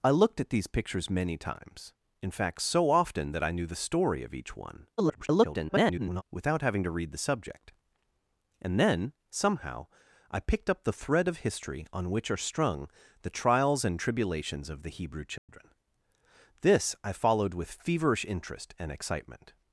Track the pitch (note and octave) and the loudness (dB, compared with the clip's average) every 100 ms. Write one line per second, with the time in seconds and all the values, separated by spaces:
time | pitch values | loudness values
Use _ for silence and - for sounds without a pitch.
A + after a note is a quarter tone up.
0 | C3 D3 A3+ - B2+ A2+ - A#2 - F#2+ | 6 6 4 4 0 0 0 -4 -2 -4
1 | E2 F#2 F2 E2 - - - - - _ | 0 0 0 -4 -6 -8 -12 -18 -20 _
2 | _ _ F#2+ - F#2 - - E3+ E3 E3 | _ _ -8 -2 -2 -2 0 2 4 4
3 | E3+ - D2 D#2 D#2+ F2 E2+ E2+ - E3 | 2 -2 -2 -2 -2 -2 -4 -6 -2 0
4 | F3 D2 A#1 C2 - - G1+ - - - | 2 0 -4 -10 -10 -12 -12 -14 -8 0
5 | E3+ - - E3 A3+ - D#2 - D3+ E2+ | 0 0 2 4 4 2 0 2 2 2
6 | F#2+ F2+ - - C#3+ D#3 C3+ G2+ F2 E2 | -2 -4 -6 -4 0 2 2 2 0 -2
7 | E2 E2 - B2+ - - - _ _ _ | -4 -4 -2 -2 -6 -16 -20 _ _ _
8 | _ _ _ _ _ _ F#2 F#2+ G3+ F2 | _ _ _ _ _ _ 0 4 4 4
9 | G2+ _ _ - G3+ F3+ C2+ A#1+ - _ | -2 _ _ 0 0 0 -4 -10 -12 _
10 | _ _ _ G2 - G#3+ - F#3 - - | _ _ _ -4 0 0 2 0 -2 -4
11 | - D#3 F3+ E3+ A2+ - - C#2 E2 F#2+ | 0 2 2 0 -4 -4 -8 -10 -8 -4
12 | F2+ G#2+ - G2+ - - D3 D2 C#2+ _ | -2 -2 -2 -4 -2 0 0 0 -8 _
13 | - _ - - B2 B2 C#3 C#3+ G#2 F2 | -20 _ -10 0 2 4 4 2 0 0
14 | - A#2 G2+ D#2+ - D2 D2 C#2+ D#2 - | 0 0 0 -2 -4 -8 -8 -10 -10 -8
15 | D#2+ D2 C#2+ - _ - - _ _ _ | -8 -8 -10 -12 _ -20 -20 _ _ _
16 | _ _ _ - _ _ E3+ G3+ - - | _ _ _ -20 _ _ 4 6 4 -6
17 | G2+ F#2+ A2+ A2 G2+ F2 E2 - - E3+ | -8 2 4 4 2 -2 -8 -6 -2 0
18 | D#3 - - F#2 - - - - E2 C#2+ | 2 2 0 -4 -4 -12 -14 -10 -8 -8
19 | - D#2 - A#1 - _ _ | -4 -6 -6 -20 -20 _ _